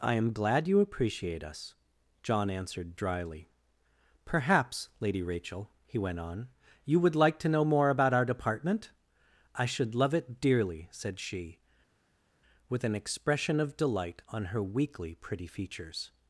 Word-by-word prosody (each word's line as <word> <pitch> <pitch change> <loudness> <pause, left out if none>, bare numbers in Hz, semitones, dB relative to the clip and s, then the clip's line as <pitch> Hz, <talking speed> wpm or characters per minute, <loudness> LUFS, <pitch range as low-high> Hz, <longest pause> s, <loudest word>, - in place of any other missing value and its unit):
"I 120 0 +3
am 115 0 +2
glad 115 +9 +2
you 195 +1 +6
appreciate 100 - 0
us," 75 0 -11 0.5
John 105 -3 +1
answered 95 -2 -7
dryly; 90 -5 -5 0.7
"perhaps, - - +3
Lady 100 -3 -1
Rachel," 90 +3 -6 0.2
he 115 - -4
went 90 -4 -3
on, 85 +9 -9 0.4
"you 155 +4 +5
would 175 -2 +5
like 155 0 +6
to 165 - 0
know 155 -1 +5
more 145 -2 +5
about 135 -1 +5
our 125 0 +5
department?" 125 - -1 0.6
"I 125 - 0
should 120 -2 -1
love 135 +6 +3
it 125 -7 -3
dearly," 100 - +2
said 100 -2 -8
she, 90 -5 -8 1.1
with 125 -1 -3
an 110 -3 +1
expression 150 - 0
of 150 -1 -1
delight 95 - -1
on 110 -2 -5
her 105 +4 -2
weakly 100 - -3
pretty 85 +1 -9
features. 85 -4 -8
110 Hz, 150 wpm, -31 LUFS, 90-140 Hz, 1.1 s, you